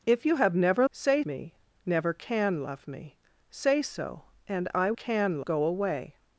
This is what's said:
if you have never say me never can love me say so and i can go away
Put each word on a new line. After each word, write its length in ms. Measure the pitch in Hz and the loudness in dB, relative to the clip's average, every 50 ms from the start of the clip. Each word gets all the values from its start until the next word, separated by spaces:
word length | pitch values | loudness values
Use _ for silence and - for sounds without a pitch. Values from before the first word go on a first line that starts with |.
| _ | _
if 200 | - 240 240 - | 4 2 4 4
you 120 | 302 330 | 2 4
have 180 | 269 262 190 170 | 4 4 4 4
never 320 | 180 175 180 185 254 254 269 | 4 4 4 4 4 2 2
say 320 | - - - 277 269 294 294 | 0 -2 0 2 2 2 0
me 320 | 151 139 131 139 165 _ _ _ _ _ _ _ | -2 -6 -8 -8 -12 _ _ _ _ _ _ _
never 280 | 185 175 165 160 170 | -2 0 0 0 -2
can 500 | 165 - - - 240 220 208 202 180 151 | -4 -4 -6 -4 -2 0 0 0 0 -2
love 240 | 135 135 139 - _ | -4 -6 -10 -10 _
me 300 | - 135 - - 147 _ _ _ _ _ _ _ _ | -12 -12 -12 -14 -16 _ _ _ _ _ _ _ _
say 320 | - - - 277 277 294 | -16 -2 2 2 2 2
so 400 | 277 - - - 143 - - - - _ _ _ _ | 0 -4 -6 -8 -8 -8 -8 -12 -18 _ _ _ _
and 220 | - 202 180 180 - | -6 -4 -4 -4 -2
i 200 | - 180 185 202 | 0 0 0 0
can 500 | 226 - - 240 226 214 202 196 170 143 | -2 -4 -4 -2 0 0 0 0 0 -2
go 240 | 131 - 165 147 151 | -2 -2 0 0 0
away 500 | 160 180 190 202 196 156 131 139 - _ _ _ _ _ | 0 0 -2 -2 -2 -2 -4 -6 -10 _ _ _ _ _